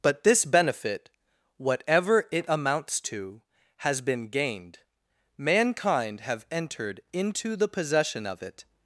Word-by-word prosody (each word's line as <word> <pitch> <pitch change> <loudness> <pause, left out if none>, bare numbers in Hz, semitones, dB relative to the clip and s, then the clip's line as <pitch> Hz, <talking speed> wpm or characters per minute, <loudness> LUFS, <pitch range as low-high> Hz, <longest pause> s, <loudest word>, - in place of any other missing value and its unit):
But 145 0 +2
this 220 -2 +7
benefit, 175 +3 +2 0.5
whatever 165 - +3
it 165 +1 -1
amounts 150 -1 0
to, 100 0 -8 0.4
has 140 -2 -1
been 125 -3 -3
gained. 105 -10 -4 0.6
Mankind 155 - +1
have 115 -2 -6
entered 120 - -6
into 210 +4 -3
the 210 0 +2
possession 155 - -1
of 95 -3 -8
it. - - -13
145 Hz, 120 wpm, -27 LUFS, 115-175 Hz, 0.6 s, this